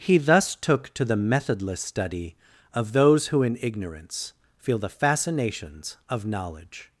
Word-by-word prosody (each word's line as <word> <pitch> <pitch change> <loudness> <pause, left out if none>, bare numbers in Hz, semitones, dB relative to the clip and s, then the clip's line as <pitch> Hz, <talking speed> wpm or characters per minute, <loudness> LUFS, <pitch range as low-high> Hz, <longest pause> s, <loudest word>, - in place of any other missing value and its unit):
He 185 -3 +6
thus 165 +5 +5
took 140 -5 0
to 135 - -1
the 115 -2 +1
methodless 105 - -1
study 85 -3 -6 0.4
of 115 -2 -3
those 145 +4 +6
who 145 -3 +2
in 120 -1 -1
ignorance 90 -9 -7 0.3
feel 125 -4 -1
the 100 -2 -5
fascinations 140 - -2
of 120 -5 -4
knowledge. 90 -5 -8
115 Hz, 145 wpm, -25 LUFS, 95-140 Hz, 0.4 s, He